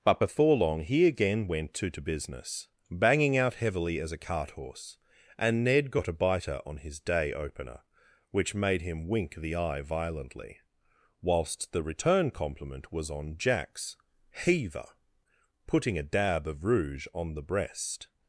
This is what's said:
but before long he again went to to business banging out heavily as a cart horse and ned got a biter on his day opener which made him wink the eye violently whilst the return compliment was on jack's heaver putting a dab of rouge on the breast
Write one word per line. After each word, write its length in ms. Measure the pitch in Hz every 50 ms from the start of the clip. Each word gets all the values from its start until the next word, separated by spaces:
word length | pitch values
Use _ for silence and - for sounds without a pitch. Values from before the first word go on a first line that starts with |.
| _
but 180 | 104 95 -
before 360 | 110 - - - 151 156 151
long 240 | 120 87 80 78 80
he 240 | 78 78 131 156 180
again 420 | 170 135 - 107 98 104 113 107
went 260 | 87 82 78 78 69 -
to 160 | - 107 90
to 120 | - -
business 680 | 71 78 80 76 - - 67 60 - - - - - _ _ _ _ _
banging 460 | 87 87 110 113 139 151 151 139 135
out 200 | 131 127 123 -
heavily 440 | - 117 113 92 90 85 85 87 69
as 120 | 80 78
a 60 | 80
cart 340 | - - - 87 80 71 -
horse 460 | - - 67 62 64 - - - - _ _ _ _ _ _ _ -
and 260 | - 107 117 113 113 120
ned 260 | 123 131 147 143 135
got 180 | - - -
a 60 | - 82
biter 480 | 80 95 92 92 90 - - 69 - -
on 120 | 71 76
his 240 | 73 71 76 71 -
day 320 | _ - 87 85 78 71 -
opener 480 | 73 76 71 _ - 69 62 60 - _ _ _ _ _ _ _ _ _ _
which 240 | - 98 90 - -
made 260 | 104 101 98 95 87
him 260 | 82 90 82 80 80
wink 280 | 85 110 113 90 80 -
the 200 | 85 80 80 80
eye 260 | 85 85 82 71 71
violently 800 | 71 73 80 80 82 85 80 76 65 64 - - - - - - _ _ _ _ _ _ _ _ _ _ _ _
whilst 520 | - 87 87 85 80 - - _ - _ -
the 100 | 90 78
return 480 | 80 80 - - 165 185 196 175 127
compliment 640 | - - 78 73 71 - 73 69 67 67 - - -
was 160 | 82 78 78
on 260 | 76 73 73 78 80
jack's 600 | 82 - 123 123 95 64 _ _ - - - - _ _ _ _ _ _ _ _ - -
heaver 420 | 170 180 170 120 85 - - - - _ _ _ _ _ _ _ _ _ _ _ _ _ _ _
putting 320 | - - 160 - 131 95
a 60 | 78 71
dab 440 | 73 - 101 101 98 87 78 73
of 160 | 78 76 73 82
rouge 420 | 104 123 107 80 69 69 67 - -
on 220 | - 85 85 82 78
the 100 | 76 71
breast 640 | - 90 101 82 - - - - - - - - _ _ _ _